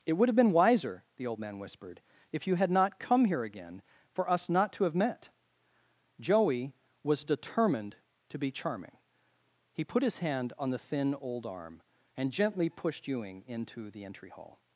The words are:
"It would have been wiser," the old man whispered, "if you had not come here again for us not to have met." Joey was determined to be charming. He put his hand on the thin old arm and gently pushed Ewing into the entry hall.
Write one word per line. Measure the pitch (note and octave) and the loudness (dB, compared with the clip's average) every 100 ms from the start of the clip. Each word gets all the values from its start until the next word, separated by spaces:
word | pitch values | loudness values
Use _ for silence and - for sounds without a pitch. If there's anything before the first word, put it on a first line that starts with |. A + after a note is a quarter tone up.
"It | - | -2
would | E3 A#3+ | 2 4
have | |
been | A#3 A#3 | 6 6
wiser," | E3 G3 A#3+ C3 F#2 _ - | 8 6 4 0 -10 _ -8
the | B2 | -6
old | A2 | -6
man | G#2+ G2+ | -8 -8
whispered, | G2 - F#2+ F2 _ _ _ | -10 -12 -16 -16 _ _ _
"if | D#3+ - | -4 0
you | |
had | F3+ F#3+ | 2 4
not | F#3 G3 - | 4 2 0
come | - B3 | 2 4
here | A3+ D#3 | 6 2
again | A2 G2+ E2+ F2+ _ _ _ | -4 -8 -12 -14 _ _ _
for | - F3+ | -4 0
us | F3+ - | 0 2
not | F3 G3+ | 2 2
to | - | 0
have | F#3 | 0
met." | D#3+ A3+ - - _ _ _ _ _ _ _ _ - | 2 0 -2 -16 _ _ _ _ _ _ _ _ -10
Joey | A#2 G#3+ G3+ B2 C3+ - _ _ | 2 4 4 0 -4 -10 _ _
was | C#3+ C#3+ | -2 -2
determined | - C#3+ - - A3 B2 G#2 - _ _ _ | 0 -2 0 2 2 2 -4 -14 _ _ _
to | D3 | -6
be | C#3 | -4
charming. | - E3+ G2+ E2+ _ _ _ _ _ _ _ _ | -4 -6 -8 -12 _ _ _ _ _ _ _ _
He | - | -10
put | D#3 A#3+ | -2 0
his | C4 - | 0 -2
hand | E3+ C3+ B2 - | -4 -2 -4 -4
on | C3+ | -4
the | B2+ | -4
thin | - D3 C#3 | -4 -2 -2
old | C#3 C3 B2 | -2 -6 -6
arm | A2+ F#2 E2 D#2+ _ _ _ - | -8 -10 -12 -16 _ _ _ -6
and | C3+ | -4
gently | C#3+ G#3 F#3+ E3 | 0 -2 0 -4
pushed | - E3 - - | -2 -6 -6 -6
Ewing | C3 G2+ F#2+ B2+ | -6 -6 -12 -10
into | A#2 A2 - G#2+ | -8 -8 -10 -12
the | G#2 | -12
entry | G2 G2 F#2 | -14 -14 -18
hall. | E2 D#2+ - _ | -18 -18 -20 _